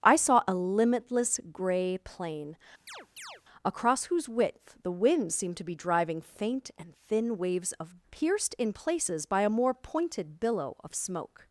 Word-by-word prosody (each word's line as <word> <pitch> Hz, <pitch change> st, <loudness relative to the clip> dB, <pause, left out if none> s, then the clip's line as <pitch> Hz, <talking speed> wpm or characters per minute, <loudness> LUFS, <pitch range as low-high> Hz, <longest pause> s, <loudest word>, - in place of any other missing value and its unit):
I 285 Hz, -, +11 dB
saw 265 Hz, -6 st, +7 dB
a 190 Hz, -, +2 dB
limitless 230 Hz, +6 st, +2 dB
gray 185 Hz, +2 st, -1 dB
plain, 155 Hz, -3 st, -9 dB, 1.1 s
across 250 Hz, +2 st, +2 dB
whose 335 Hz, -8 st, -1 dB
width 235 Hz, +1 st, -1 dB
the 180 Hz, -, -2 dB
wind 225 Hz, -, +3 dB
seemed 175 Hz, -3 st, -1 dB
to 195 Hz, -, -9 dB
be 175 Hz, -1 st, -6 dB
driving 170 Hz, -1 st, 0 dB
faint 225 Hz, +10 st, -5 dB
and 170 Hz, -3 st, -17 dB
thin 220 Hz, +1 st, 0 dB
waves 180 Hz, 0 st, -1 dB
of 175 Hz, +2 st, -14 dB
pierced 375 Hz, +8 st, 0 dB
in 225 Hz, -4 st, -1 dB
places 185 Hz, -, -1 dB
by 195 Hz, +1 st, +3 dB
a 210 Hz, -, +4 dB
more 250 Hz, +3 st, +2 dB
pointed 255 Hz, -, -5 dB
billow 230 Hz, 0 st, -1 dB
of -, -, -13 dB
smoke. -, -, -5 dB
205 Hz, 155 wpm, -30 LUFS, 175-245 Hz, 1.1 s, I